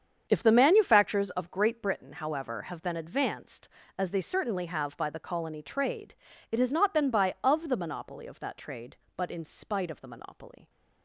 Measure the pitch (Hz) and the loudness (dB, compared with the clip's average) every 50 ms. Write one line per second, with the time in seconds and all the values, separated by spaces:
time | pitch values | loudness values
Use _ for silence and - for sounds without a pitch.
0 | _ _ _ _ _ _ - - - 226 220 240 254 302 370 440 381 - 233 208 | _ _ _ _ _ _ 0 4 4 6 6 8 8 8 6 6 6 8 6 6
1 | 202 - - 202 202 196 - 185 170 - - 180 208 226 226 _ - 202 156 - | 6 4 0 0 0 0 -4 -6 -6 -6 -2 0 0 0 0 _ -2 -2 -2 -2
2 | - 139 156 - 165 156 151 139 131 - 117 107 - - 180 165 - 180 170 165 | -6 -16 -12 -8 -6 -4 -4 -4 -4 -4 -6 -6 -6 -8 -10 -6 -4 -4 -4 -4
3 | 160 165 180 269 277 214 139 123 - - - - - - _ - - - _ - | -6 -4 -2 0 0 0 -2 -6 -10 -10 -10 -12 -12 -14 _ -20 -20 -14 _ -4
4 | 190 175 180 196 180 - - 381 320 247 202 180 180 165 180 156 147 147 - - | -4 0 0 -2 -2 0 -2 -2 0 0 -2 -2 -4 -4 -2 -2 -4 -4 -2 -4
5 | 160 151 - 160 - - 180 170 165 160 156 151 151 - - 269 277 226 147 113 | -4 -4 -4 -8 -6 -4 -4 -4 -2 -4 -6 -8 -10 -6 -4 -2 -2 -2 -2 -4
6 | - - - _ _ - - - - _ - 220 254 226 269 320 381 370 - 311 | -8 -14 -20 _ _ -20 -20 -20 -8 _ 0 2 2 2 4 2 2 4 4 2
7 | 294 269 226 208 190 190 - _ - 254 285 320 330 285 269 190 175 160 143 120 | 2 4 4 4 2 2 0 _ 2 2 2 2 2 -2 -2 -2 0 -4 -4 -6
8 | 123 - 143 143 139 117 143 - 151 127 - - - - 139 117 120 127 - _ | -8 -10 -12 -12 -12 -12 -10 -8 -8 -8 -8 -8 -10 -10 -8 -8 -10 -12 -16 _
9 | _ _ _ - 180 - 175 165 160 - - - 226 _ 208 196 185 160 156 - | _ _ _ -6 -4 -4 -4 -8 -6 -6 -8 -8 -4 _ -2 -2 -2 -4 -6 -12
10 | - - 123 117 - - - _ - - - - 156 _ _ _ _ _ _ _ | -12 -14 -14 -14 -14 -16 -16 _ -18 -18 -18 -20 -20 _ _ _ _ _ _ _